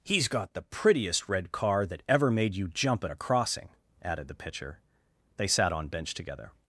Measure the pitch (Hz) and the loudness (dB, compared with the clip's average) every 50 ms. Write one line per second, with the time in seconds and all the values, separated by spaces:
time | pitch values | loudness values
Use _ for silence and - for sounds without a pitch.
0 | _ - 202 190 131 - - 117 98 - _ 90 85 _ - - - 214 202 139 | _ 0 2 2 2 2 0 -2 -4 -4 _ -12 -10 _ -12 4 6 6 6 6
1 | 107 87 82 - - - 98 92 90 - - - 117 104 98 101 104 87 90 78 | 2 0 -2 -2 0 0 -2 -2 0 -4 -4 0 2 2 4 2 2 0 -4 -8
2 | - - 131 143 143 131 113 110 110 110 92 98 98 87 - - 135 135 123 98 | 2 2 4 4 6 4 4 4 2 2 0 -2 -4 -4 -2 0 2 2 2 0
3 | - 80 73 - - - 127 123 117 - - - 98 - - _ _ _ _ _ | -2 -6 -6 -8 0 2 2 2 2 0 -4 -6 -8 -16 -20 _ _ _ _ _
4 | - 87 82 78 73 69 78 - - 87 - - 65 69 73 - _ _ _ _ | -6 -6 -6 -4 -6 -12 -14 -10 -10 -10 -10 -10 -12 -12 -12 -14 _ _ _ _
5 | _ _ _ _ _ _ _ - 104 98 - - 98 87 80 80 78 73 85 82 | _ _ _ _ _ _ _ -4 0 0 4 4 4 2 2 -2 -4 -6 -6 -6
6 | 80 - - - 82 - 69 - 55 - - _ _ | -6 -8 -10 -10 -10 -10 -10 -12 -14 -18 -20 _ _